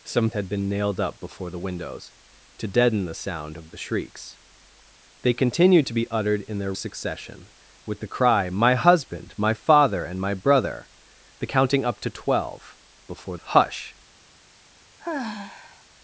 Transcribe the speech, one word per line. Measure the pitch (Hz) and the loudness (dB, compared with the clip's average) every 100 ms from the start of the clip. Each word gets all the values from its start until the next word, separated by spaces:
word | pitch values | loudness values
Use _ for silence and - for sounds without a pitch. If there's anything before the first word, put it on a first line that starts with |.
Some | - 123 113 | -2 0 0
had | 107 95 | 0 -4
been | 101 98 | -2 -2
nailed | 101 104 95 | 0 -2 -2
up | 92 - | -4 -6
before | 90 - 90 | -14 -10 -8
the | 87 | -6
windows, | 92 90 76 64 - - _ - _ - | -6 -6 -8 -10 -14 -20 _ -20 _ -10
to | 107 | 0
deaden | 120 120 107 | 4 4 2
the | 87 | -2
sound | 80 - 85 76 78 | -6 -8 -6 -8 -10
of | 80 | -14
the | - | -14
shrieks. | - 110 76 - - - - - - _ _ _ _ _ | -4 -4 -4 -14 -18 -20 -20 -20 -20 _ _ _ _ _
They | 123 | -2
continued | 120 127 - 185 180 135 | 2 0 4 6 6 4
to | |
be | 117 117 | -2 0
uttered | 113 104 104 98 | 0 0 0 -2
in | 104 | -4
their | 98 | -4
succession, | 95 101 - 101 80 - - 95 _ - - | -6 -8 -6 -8 -8 -12 -16 -20 _ -20 -16
with | - 104 | -8 -8
the | 101 | -8
cry, | - 123 110 92 | 0 2 2 0
'My | 92 117 123 | 2 2 4
husband, | 170 175 - 85 - - | 4 4 0 -12 -10 -2
my | 107 | 0
father, | 113 - 147 143 95 | 0 6 6 6 2
and | 78 92 | -4 -4
my | 95 | -4
brother!' | 98 131 139 90 55 - - - - - _ | 0 4 4 2 -6 -14 -20 -20 -20 -20 _
the | - | -2
counting | 135 135 135 | 0 2 2
up | 120 117 | 0 -4
to | 120 | -8
twelve, | - - 123 65 50 - - _ _ - | -6 0 0 -2 -10 -18 -20 _ _ -14
before | 87 - | -12 -8
'Hush!' | 87 - 147 - - - - - _ _ _ _ _ _ _ _ _ - 302 226 214 202 - - - _ _ | -10 2 2 2 -4 -14 -20 -20 _ _ _ _ _ _ _ _ _ -6 -6 -6 -8 -12 -16 -20 -20 _ _